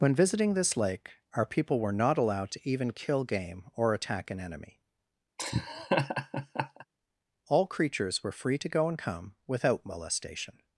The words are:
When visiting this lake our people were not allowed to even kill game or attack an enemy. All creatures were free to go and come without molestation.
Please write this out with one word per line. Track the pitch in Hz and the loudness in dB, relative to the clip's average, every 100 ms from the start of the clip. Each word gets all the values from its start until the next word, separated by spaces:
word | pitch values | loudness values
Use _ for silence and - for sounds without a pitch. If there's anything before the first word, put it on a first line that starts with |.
When | 139 | 4
visiting | 135 185 214 214 | 6 4 4 2
this | 190 175 | 2 2
lake | - 101 95 - - _ | 2 0 -2 -10 -20 _
our | - 110 | -2 0
people | - 151 131 | 0 2 0
were | 107 | 2
not | 101 123 156 | 4 4 4
allowed | 113 98 98 | 2 2 -4
to | - - | -6 -4
even | 131 123 | 0 -2
kill | - - 139 127 | -2 0 0 0
game | 101 90 90 - | -2 -2 -12 -12
or | - 113 | 2 2
attack | 104 - 98 - | 2 -2 -6 -4
an | 95 | -8
enemy. | 90 78 - _ _ _ _ _ _ - - - - - - - 139 - - 139 - - 135 - - _ _ _ _ _ _ | -8 -10 -14 _ _ _ _ _ _ -10 -4 -4 -4 -14 0 2 2 -6 -6 -8 -6 -6 -6 -10 -20 _ _ _ _ _ _
All | 147 | 2
creatures | 185 - 151 - 98 - | 2 0 -2 0 -2 -2
were | 101 - | -6 -4
free | 123 139 | -2 -2
to | 165 | 0
go | 160 160 | 0 0
and | 165 | -2
come | - 85 95 - - | -6 -6 -10 -16 -6
without | 127 139 113 - | 2 2 2 -2
molestation. | 85 80 - 82 78 - _ _ | -10 -6 -6 -6 -12 -12 _ _